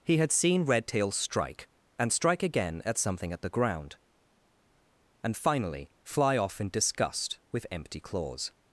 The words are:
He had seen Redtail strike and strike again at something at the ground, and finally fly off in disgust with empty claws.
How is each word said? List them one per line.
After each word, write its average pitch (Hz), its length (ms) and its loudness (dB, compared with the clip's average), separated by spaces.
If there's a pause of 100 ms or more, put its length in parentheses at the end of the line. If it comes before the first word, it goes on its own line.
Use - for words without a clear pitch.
He - 140 4
had 156 140 4
seen 180 340 4
Redtail 113 460 2
strike - 540 -2 (320)
and 120 160 0
strike 175 300 2
again 92 420 0
at 117 120 -2
something 90 340 -2
at 87 100 -6
the 95 80 -4
ground, 87 480 -2 (1300)
and 113 140 0
finally 92 560 -2 (140)
fly 135 340 2
off 98 220 -2
in 101 100 -2
disgust - 720 -2 (120)
with 120 200 -4
empty 80 280 -8
claws. 73 520 -6 (220)